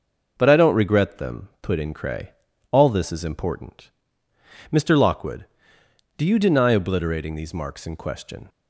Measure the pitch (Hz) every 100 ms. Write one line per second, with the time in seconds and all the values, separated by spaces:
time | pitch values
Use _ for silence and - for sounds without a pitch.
0 | _ _ _ _ 123 151 165 98 98 104
1 | 98 - 64 58 - _ - 82 76 78
2 | 69 53 - _ _ _ _ 127 143 98
3 | 82 104 82 73 90 78 60 _ _ _
4 | _ _ _ _ _ - - 156 - 151
5 | 107 82 76 58 - _ _ _ _ _
6 | _ - 156 226 196 143 123 110 92 92
7 | 82 80 78 78 80 90 71 - - 78
8 | - - - - - _